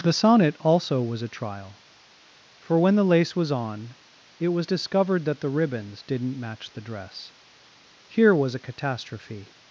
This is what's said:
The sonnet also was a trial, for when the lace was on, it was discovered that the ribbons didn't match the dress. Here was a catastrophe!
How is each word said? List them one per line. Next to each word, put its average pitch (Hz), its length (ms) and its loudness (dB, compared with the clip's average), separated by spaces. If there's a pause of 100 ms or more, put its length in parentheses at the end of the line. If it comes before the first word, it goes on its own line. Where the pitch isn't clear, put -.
The 170 100 2
sonnet 208 500 4
also 160 400 2
was 117 200 -4
a 117 60 -6
trial, 101 540 -12 (760)
for 165 220 0
when 190 160 4
the 202 80 4
lace 170 320 4
was 165 160 0
on, 117 440 -6 (420)
it 170 100 -4
was 170 180 -2
discovered 185 600 -2
that 147 160 -4
the 147 80 -4
ribbons 127 560 -4
didn't 127 360 -4
match 113 340 -12
the 110 100 -14
dress. 104 500 -14 (720)
Here 220 280 6
was 135 200 0
a 131 40 -8
catastrophe! 117 960 -10 (140)